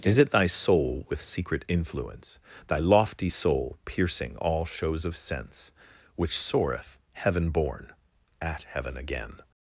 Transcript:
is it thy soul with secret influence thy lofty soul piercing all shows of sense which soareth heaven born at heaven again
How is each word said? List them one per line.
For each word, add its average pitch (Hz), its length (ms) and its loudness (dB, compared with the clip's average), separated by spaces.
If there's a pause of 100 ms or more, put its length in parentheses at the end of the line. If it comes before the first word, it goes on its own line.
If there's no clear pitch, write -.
is 104 140 6
it 139 140 6
thy 98 160 4
soul 76 640 2
with - 120 -4
secret - 460 -2
influence 71 720 -4 (300)
thy 76 100 0
lofty 98 500 4
soul 71 580 0
piercing - 520 -2
all 82 280 0
shows 80 400 -4
of 85 120 -4
sense - 560 -6 (420)
which 85 240 0
soareth 73 600 -2 (160)
heaven 87 360 0
born 76 420 -2 (480)
at 80 280 -6
heaven 64 300 -8
again 65 380 -8 (280)